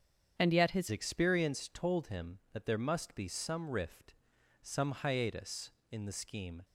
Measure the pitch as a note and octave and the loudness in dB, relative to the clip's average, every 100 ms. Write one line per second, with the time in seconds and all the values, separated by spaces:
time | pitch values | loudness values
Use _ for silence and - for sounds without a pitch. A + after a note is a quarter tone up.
0 | _ _ _ - F3 E3+ E3+ F#3+ F3 G#2 | _ _ _ 2 4 6 6 2 0 -2
1 | - - F3 F3+ D#3 C3+ - - F3 F3+ | -4 2 4 6 2 0 -8 -4 0 0
2 | D3 F#2 E2+ F#2 _ - - A2 B2+ E3 | 0 -6 -6 -10 _ -8 -2 0 2 -2
3 | - - F#2+ - - E3 D#3+ A#2 E2 - | -4 -8 -6 -6 -4 -4 -2 -2 -2 -6
4 | - - _ _ _ _ - - C#3+ C3+ | -20 -20 _ _ _ _ -6 0 0 0
5 | D3 B2+ A2+ F2+ G2 - - _ _ A2+ | 0 2 2 -2 -8 -10 -10 _ _ -6
6 | G2+ - - G#2+ F2+ E2 F#2 | -4 -6 -8 -6 -6 -8 -12